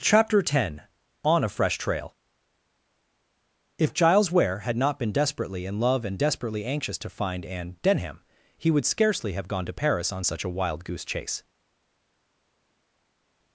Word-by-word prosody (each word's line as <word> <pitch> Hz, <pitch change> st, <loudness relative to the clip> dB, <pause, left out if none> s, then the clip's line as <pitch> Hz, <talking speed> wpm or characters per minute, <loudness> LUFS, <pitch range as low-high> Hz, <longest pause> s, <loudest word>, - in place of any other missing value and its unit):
CHAPTER 215 Hz, -1 st, +6 dB
ten 115 Hz, -, 0 dB, 0.4 s
ON -, -, +4 dB
A -, -, +1 dB
FRESH -, -, 0 dB
TRAIL -, -, -4 dB, 1.6 s
If 155 Hz, -, +1 dB
Giles 180 Hz, +2 st, +5 dB
Ware 105 Hz, -, +3 dB
had 120 Hz, +2 st, -3 dB
not 140 Hz, +4 st, +1 dB
been 115 Hz, -5 st, -2 dB
desperately 140 Hz, -11 st, -1 dB
in 100 Hz, +2 st, -5 dB
love 125 Hz, 0 st, +2 dB
and 95 Hz, -1 st, -5 dB
desperately 120 Hz, -7 st, -1 dB
anxious 140 Hz, +4 st, -3 dB
to -, -, -8 dB
find 90 Hz, -4 st, -5 dB
Anne 90 Hz, -1 st, -8 dB
Denham, -, -, +1 dB, 0.3 s
he 165 Hz, -, +2 dB
would 145 Hz, -5 st, +2 dB
scarcely 210 Hz, -, +2 dB
have 95 Hz, +1 st, -6 dB
gone 95 Hz, -3 st, -3 dB
to -, -, -7 dB
Paris 140 Hz, -, 0 dB
on 95 Hz, -1 st, -6 dB
such 95 Hz, -, -1 dB
a 90 Hz, -, -2 dB
wild 90 Hz, -2 st, -3 dB
goose 90 Hz, -2 st, -6 dB
chase. -, -, -4 dB
115 Hz, 155 wpm, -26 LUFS, 95-150 Hz, 1.6 s, CHAPTER